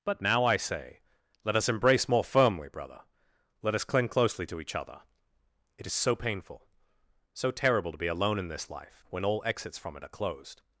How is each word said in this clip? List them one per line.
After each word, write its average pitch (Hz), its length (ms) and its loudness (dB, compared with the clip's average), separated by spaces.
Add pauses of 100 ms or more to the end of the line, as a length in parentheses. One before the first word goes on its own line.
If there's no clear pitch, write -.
But 101 180 -2
now 113 240 4
I 113 120 4
say: 69 420 -6 (440)
let 107 120 0
us 110 140 2
embrace 120 400 4
more 120 140 4
firmly, 101 460 4
brother, 67 320 -12 (600)
let 107 140 0
us 107 80 0
cling 123 260 2
closely 113 380 2
to 85 120 -8
each - 160 -8
other 71 260 -8 (800)
it - 60 -10
is 95 60 -6
so 123 220 2
painful, 107 520 -8 (680)
so - 160 0
terrible 113 420 2
to 80 60 -12
be 80 80 -4
alone 95 320 0
in 90 120 -6
this 76 200 -10
life 73 400 -14
when 92 160 -4
all 104 220 0
exits 92 320 -6
from 76 180 -10
it 71 60 -12
are 71 60 -16
closed. 78 520 -8 (200)